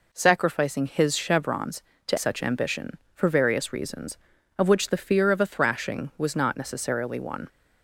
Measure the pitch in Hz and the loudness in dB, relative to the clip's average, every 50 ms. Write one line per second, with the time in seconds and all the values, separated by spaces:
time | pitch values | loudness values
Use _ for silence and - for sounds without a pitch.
0 | _ _ _ - - 180 180 - - 165 - - 147 139 - 139 139 135 - - | _ _ _ 4 6 6 6 6 2 -2 0 0 -2 -2 -2 -4 -4 -2 2 2
1 | 156 147 - - - - 170 160 147 - 120 - - - - - _ _ _ _ | 4 4 2 -2 0 2 0 2 2 0 -4 -4 -4 -8 -10 -12 _ _ _ _
2 | _ - - - - 113 - - - 117 123 - - - - - - - - - | _ -4 -4 0 0 -2 -2 -2 -2 -2 -2 -2 -2 -4 -4 -6 -6 -10 -12 -14
3 | _ _ _ - - 175 156 147 131 120 110 - - - - - 73 - - - | _ _ _ 0 0 2 4 4 4 4 2 0 -2 -4 -6 -6 -6 -6 -8 -10
4 | - - - - _ _ _ _ _ _ _ - 190 180 202 196 - - - 180 | -10 -12 -12 -14 _ _ _ _ _ _ _ 0 4 4 6 4 4 -2 -4 -4
5 | - - 196 190 196 202 196 190 202 - - - 143 113 - - - - - - | 0 0 2 2 4 2 2 2 0 -2 2 0 2 2 2 -2 -4 -6 -6 -6
6 | 127 139 _ - 151 151 - 156 139 123 - - - - - - - - 127 117 | -6 -8 _ -4 -4 -2 0 0 0 0 0 -4 -8 -8 -8 -6 -4 -4 -2 -2
7 | 120 120 123 123 123 - - - - - _ _ _ _ _ _ | -4 -4 -6 -8 -8 -8 -10 -10 -12 -14 _ _ _ _ _ _